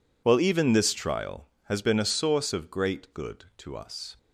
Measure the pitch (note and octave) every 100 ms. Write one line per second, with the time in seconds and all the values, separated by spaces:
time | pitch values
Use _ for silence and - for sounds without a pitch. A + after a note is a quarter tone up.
0 | _ _ A#2+ B2 F#3 E3+ D3 A2 G2 -
1 | - A#1+ G1+ G1+ - _ _ G#2 A2+ A2
2 | G2+ - D#3 D3 C#3+ F#2 D#2+ F#2+ F#2+ F#2
3 | - - B1 G#1+ - - - A#1+ - -
4 | - - _